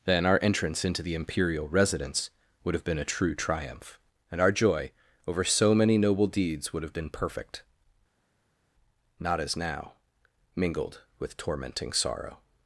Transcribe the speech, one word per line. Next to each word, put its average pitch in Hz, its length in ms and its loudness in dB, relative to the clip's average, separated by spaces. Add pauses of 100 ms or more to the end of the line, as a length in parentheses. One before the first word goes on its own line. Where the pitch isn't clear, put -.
Then 87 200 2
our 92 160 6
entrance 90 420 0
into 90 200 -2
the 82 120 -4
imperial 80 520 -2
residence 76 640 0 (340)
would 90 100 -2
have 82 100 -2
been 82 140 -2
a 73 80 -4
true 82 300 0
triumph, - 640 -6 (320)
and 85 100 -2
our 92 100 6
joy 87 400 2 (360)
over 87 160 -2
so 107 320 4
many 110 220 6
noble 101 300 4
deeds 85 460 -2
would 80 100 -4
have 80 100 -10
been 80 160 -6
perfect; - 540 -8 (1600)
not 85 200 0
as 73 160 -4
now, 80 380 -6 (600)
mingled 82 460 -2 (180)
with 71 180 -8
tormenting 65 540 -6
sorrow! - 460 -4 (280)